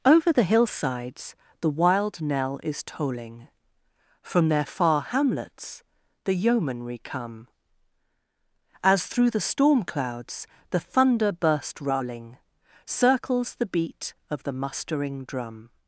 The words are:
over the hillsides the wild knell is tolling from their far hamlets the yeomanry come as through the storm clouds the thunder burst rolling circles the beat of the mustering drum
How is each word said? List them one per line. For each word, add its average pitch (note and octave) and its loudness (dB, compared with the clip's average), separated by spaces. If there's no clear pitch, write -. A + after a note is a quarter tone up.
over D#4+ 6
the G3 2
hillsides C3 0
the E3 2
wild F3 2
knell C#3 -2
is - -6
tolling A#2 -8
from E3 2
their D3+ 2
far D#3+ 2
hamlets A3+ -4
the F#3+ 0
yeomanry D3 0
come A#2 -10
as F#3+ 4
through A#3+ 2
the G#3+ -2
storm C#4 4
clouds B2 -6
the F3 0
thunder A#3 2
burst D#3 -2
rolling B2 -4
circles B3 0
the A#3+ -2
beat - -4
of D3 -4
the C3+ -4
mustering C#3 -6
drum A#2 -8